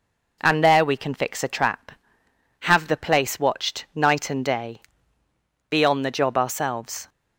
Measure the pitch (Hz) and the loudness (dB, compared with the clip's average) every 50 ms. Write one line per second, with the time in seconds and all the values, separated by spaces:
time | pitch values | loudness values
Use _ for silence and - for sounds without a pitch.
0 | _ _ _ _ _ _ _ _ - 160 156 156 160 160 160 160 160 143 139 - | _ _ _ _ _ _ _ _ 0 0 2 4 4 6 6 6 4 2 -2 -2
1 | - 147 135 - - - - - - 127 - - 139 117 - _ _ - - _ | -4 -8 -4 -4 -6 -6 -4 -6 -6 -6 -2 0 0 0 0 _ _ -20 -20 _
2 | _ _ _ _ _ _ _ _ _ _ _ _ - 175 175 170 156 147 156 - | _ _ _ _ _ _ _ _ _ _ _ _ 0 2 2 2 2 -2 -4 -4
3 | - - 160 143 135 - - - 143 135 - - - - - - - _ _ 151 | 0 0 2 2 2 0 -4 0 0 0 0 0 -8 -8 -8 -10 -16 _ _ 2
4 | 151 147 147 147 - - 143 135 127 139 127 117 117 117 117 - _ _ _ _ | 2 2 2 2 -2 -6 -6 -4 -2 -2 -4 -4 -6 -10 -14 -16 _ _ _ _
5 | _ _ _ _ _ _ _ _ _ _ _ _ _ _ 156 156 151 143 143 139 | _ _ _ _ _ _ _ _ _ _ _ _ _ _ 0 2 2 2 2 0
6 | 135 135 131 - 143 131 123 127 127 127 - - 151 135 123 117 113 - - - | -2 -4 -2 0 -2 0 0 0 -2 -2 -4 -4 -4 -4 -4 -6 -8 -10 -14 -14
7 | - _ _ _ _ _ _ | -14 _ _ _ _ _ _